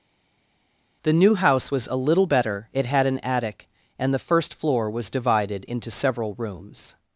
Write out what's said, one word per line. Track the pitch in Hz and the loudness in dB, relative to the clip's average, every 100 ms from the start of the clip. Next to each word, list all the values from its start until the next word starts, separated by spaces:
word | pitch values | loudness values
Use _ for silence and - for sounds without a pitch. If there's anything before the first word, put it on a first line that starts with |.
| _ _ _ _ _ _ _ _ _ _ | _ _ _ _ _ _ _ _ _ _
The | 156 | 0
new | 160 196 | 6 6
house | 202 170 135 - | 6 4 2 0
was | 135 - | -4 -2
a | |
little | 131 131 170 | -2 2 2
better, | 185 139 113 101 113 | 4 2 0 -6 -6
it | 135 123 | -4 0
had | 139 135 | 2 2
an | 131 | -2
attic, | 123 127 113 - - _ _ - | -2 -2 -4 -10 -20 _ _ -4
and | 135 | -2
the | 135 | -2
first | - 170 165 | 0 0 0
floor | - 160 123 107 | -4 -2 0 0
was | 113 110 | -4 -6
divided | 135 120 110 104 101 | -2 2 2 0 -6
into | - 120 117 | -6 -8 -8
several | - 135 123 110 110 | -2 -2 -2 -6 -6
rooms. | 110 90 101 123 - - _ | -8 -8 -14 -18 -20 -20 _